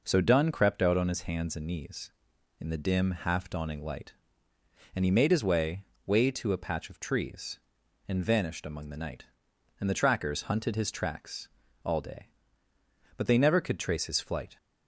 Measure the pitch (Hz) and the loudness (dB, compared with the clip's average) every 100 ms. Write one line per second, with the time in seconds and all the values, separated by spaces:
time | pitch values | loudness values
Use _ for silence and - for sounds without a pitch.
0 | - 95 85 127 160 - 104 - 90 87 | 2 2 6 4 4 2 2 4 2 4
1 | 90 87 - 82 82 80 78 87 - - | 2 -2 -4 -4 -4 -6 -6 -6 -8 -14
2 | - _ _ _ _ _ 80 78 73 92 | -16 _ _ _ _ _ -4 -2 2 2
3 | 92 87 87 90 - 87 80 76 76 71 | 2 0 0 -2 -2 -6 -4 -6 -6 -8
4 | - _ _ _ _ _ _ _ - 95 | -10 _ _ _ _ _ _ _ -10 0
5 | 92 101 151 175 104 85 80 90 - _ | 4 4 4 4 4 2 2 -4 -12 _
6 | - 104 131 - 107 92 - 82 - - | 0 2 2 0 -2 -2 -2 -6 -6 -16
7 | - 131 65 - - - _ _ _ _ | -4 -2 -2 -8 -14 -14 _ _ _ _
8 | - 92 90 113 87 78 80 76 73 73 | -4 -2 2 2 0 -6 -10 -8 -8 -8
9 | 80 64 - _ _ _ _ _ 101 95 | -8 -10 -20 _ _ _ _ _ -2 2
10 | 139 117 73 73 - 107 120 107 107 - | 2 2 0 -4 -2 -2 0 -2 -4 -2
11 | 87 76 - - - _ _ _ - 80 | -4 -4 -12 -16 -16 _ _ _ -2 -2
12 | - - - _ _ _ _ _ _ _ | -2 -14 -16 _ _ _ _ _ _ _
13 | _ - 107 120 143 170 - 92 - 82 | _ -4 2 6 6 4 0 -4 -2 -2
14 | - 76 - 80 - - _ _ | -2 -4 -2 -6 -6 -18 _ _